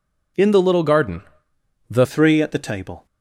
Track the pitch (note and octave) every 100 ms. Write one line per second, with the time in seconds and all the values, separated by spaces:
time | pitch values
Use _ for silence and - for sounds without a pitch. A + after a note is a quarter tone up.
0 | _ _ _ - G3+ G3+ F#3 F3+ D3+ D3+
1 | A#2 E2+ - _ _ _ _ _ _ A2
2 | B2 - D#3 D#3 D3+ C3 - G2+ F#2 F2
3 | _ _